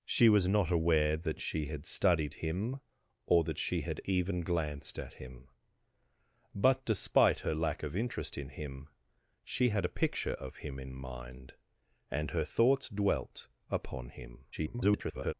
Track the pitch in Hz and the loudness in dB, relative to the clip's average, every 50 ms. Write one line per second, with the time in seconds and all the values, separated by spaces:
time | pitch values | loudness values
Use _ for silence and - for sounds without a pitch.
0 | _ - - - 120 113 104 104 87 92 101 104 92 76 87 82 80 85 82 78 | _ -4 4 6 8 8 8 6 4 4 4 2 2 2 2 2 4 4 4 4
1 | 76 76 78 78 85 85 - - - - - 80 76 69 78 71 - - - - | 4 2 0 0 -2 -4 -4 -4 -6 -4 -2 -2 -2 -2 -4 -6 -4 -4 -2 2
2 | - 95 87 80 78 73 - - - 80 82 92 104 120 135 135 _ _ _ _ | 2 2 4 2 0 -4 -4 -4 -4 -2 -2 -2 -2 -4 -6 -8 _ _ _ _
3 | _ _ _ _ _ - 87 85 78 80 78 - - - 90 82 71 85 80 - | _ _ _ _ _ 4 4 4 4 2 -2 -4 -4 -2 -2 -2 -2 -2 -4 -4
4 | - 98 95 92 87 92 92 87 82 87 87 82 78 76 73 71 - - - - | -2 0 0 0 2 0 0 -2 0 0 0 0 0 -2 -4 -6 -8 -8 -6 -6
5 | 67 58 - - 65 64 64 60 64 - _ _ _ _ _ _ _ _ _ _ | -8 -8 -10 -12 -10 -10 -10 -14 -16 -20 _ _ _ _ _ _ _ _ _ _
6 | _ _ _ _ _ _ _ _ _ _ - 101 101 131 131 - _ - 107 - | _ _ _ _ _ _ _ _ _ _ -4 2 4 4 4 4 _ -2 0 0
7 | - - _ 135 120 95 78 - - - 78 78 82 78 73 - - 73 76 95 | -2 2 _ 6 6 6 4 2 0 -2 0 2 0 0 0 -2 -4 -4 -2 -2
8 | 120 123 - - 71 - - - 69 67 - - 76 69 67 67 69 - _ _ | -4 -2 -4 -4 -6 -4 -6 -6 -8 -8 -6 -6 -6 -6 -6 -8 -12 -14 _ _
9 | _ _ _ _ _ _ _ _ _ - - - 123 120 101 107 90 - _ - | _ _ _ _ _ _ _ _ _ -10 -2 0 0 2 2 0 -2 -2 _ 0
10 | 165 151 - - - - 64 - 69 65 - - - 73 67 67 65 65 65 65 | -2 -2 -2 -4 -4 -4 -4 -4 -6 -10 -10 -8 -8 -6 -6 -6 -8 -8 -8 -6
11 | 65 65 64 62 60 62 64 64 65 65 - _ _ _ _ _ _ _ _ _ | -6 -6 -6 -8 -8 -10 -12 -12 -14 -16 -18 _ _ _ _ _ _ _ _ _
12 | _ _ 64 73 78 - - 82 76 - - - 117 127 139 131 - - 104 101 | _ _ -4 -2 -2 -2 -2 -2 -2 -2 2 2 4 4 4 2 -2 -6 -2 0
13 | 101 98 82 65 60 - _ - - _ _ _ _ _ 101 90 - - - 64 | 2 2 2 0 -2 -8 _ -16 -16 _ _ _ _ _ -4 -4 -4 -4 -6 -6
14 | 62 62 - - 60 58 60 58 - _ - - 80 76 - 123 123 101 104 - | -6 -8 -10 -10 -12 -12 -12 -16 -18 _ -4 -4 -4 -4 -2 0 2 2 2 2
15 | - 82 - - - 78 78 | -2 -6 -6 -4 -4 -4 -2